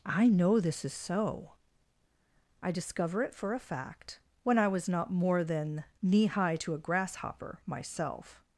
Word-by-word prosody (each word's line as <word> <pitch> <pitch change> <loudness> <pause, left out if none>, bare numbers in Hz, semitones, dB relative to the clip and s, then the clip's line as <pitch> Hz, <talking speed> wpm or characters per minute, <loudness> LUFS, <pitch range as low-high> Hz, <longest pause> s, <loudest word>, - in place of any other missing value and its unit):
I 230 +5 +5
know 200 0 +6
this 165 -7 -1
is 135 0 -5
so. 205 +7 -3 1.1
I 180 - -1
discover 180 +3 -2
it 270 - -3
for 200 +2 -3
a 255 - -3
fact - - -10 0.2
when 245 -2 +5
I 210 -2 +6
was 185 -2 -1
not 175 0 -1
more 180 -1 +3
than 155 -2 -3 0.2
"knee 205 +3 +6
high 185 -5 +1
to 160 0 -4
a - - -5
grasshopper" 185 +4 -3
myself. - - -7
180 Hz, 160 wpm, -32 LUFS, 170-205 Hz, 1.1 s, know